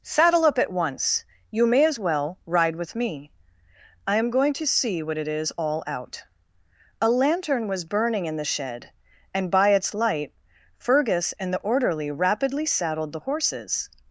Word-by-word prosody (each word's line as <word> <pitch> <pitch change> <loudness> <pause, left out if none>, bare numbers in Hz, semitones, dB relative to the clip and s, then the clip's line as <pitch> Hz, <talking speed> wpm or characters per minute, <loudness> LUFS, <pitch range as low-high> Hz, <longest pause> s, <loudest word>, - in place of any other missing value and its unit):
"Saddle 335 +1 +5
up 295 -3 +4
at 245 - +2
once. 165 -7 0 0.3
You 230 +2 +3
may 255 +6 +6
as 315 -6 0
well 165 -3 -2
ride 165 -1 +2
with 175 +4 -7
me. 155 -12 -4 0.8
I 205 - +2
am 230 +2 +2
going 275 +4 +2
to 310 +3 -5
see 205 - +2
what 155 0 -4
it 155 0 -4
is 155 0 -2
all 155 -1 -2
out." 125 - -7 0.8
A 225 - +4
lantern 275 -1 +1
was 190 -2 -3
burning 205 +1 -1
in 155 0 -4
the 150 - -4
shed, 130 -5 -4 0.4
and 190 -1 -1
by 190 +3 +5
its 200 +1 +2
light 205 -10 -1 0.4
Fergus 240 -10 +2
and 185 -2 -4
the 185 - -2
orderly 180 - 0
rapidly 235 - 0
saddled 155 - 0
the 160 - -8
horses. 305 +3 -1
195 Hz, 170 wpm, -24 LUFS, 155-250 Hz, 0.8 s, may